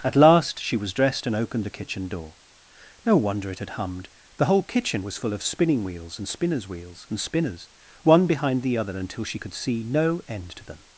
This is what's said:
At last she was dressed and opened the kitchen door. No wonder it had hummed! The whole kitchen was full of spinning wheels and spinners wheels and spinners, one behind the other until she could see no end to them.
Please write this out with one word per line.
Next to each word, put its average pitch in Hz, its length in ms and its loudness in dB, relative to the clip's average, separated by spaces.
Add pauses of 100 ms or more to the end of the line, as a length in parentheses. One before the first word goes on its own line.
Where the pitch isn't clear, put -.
At 131 120 -2
last 156 440 8
she - 180 -2
was 101 160 -4
dressed 135 340 0
and 113 80 0
opened 110 280 -2
the 101 60 -4
kitchen 95 380 -8
door. 82 280 -10 (680)
No 226 100 6
wonder 101 360 0
it 92 80 -8
had 95 120 -8
hummed! 92 380 -6 (280)
The 143 80 2
whole 190 180 2
kitchen 165 400 -2
was 101 140 -8
full 107 160 -4
of 101 100 -6
spinning 156 400 0
wheels 85 340 -8
and 101 100 -8
spinners 151 400 -4
wheels 87 420 -12
and 104 100 -4
spinners, 131 500 -4 (340)
one 165 220 8
behind 135 380 0
the 127 140 0
other 98 200 -4
until 95 260 -6
she - 140 -6
could - 160 -8
see 117 300 -4
no 160 440 0
end 92 220 -8
to - 160 -16
them. 76 200 -16 (120)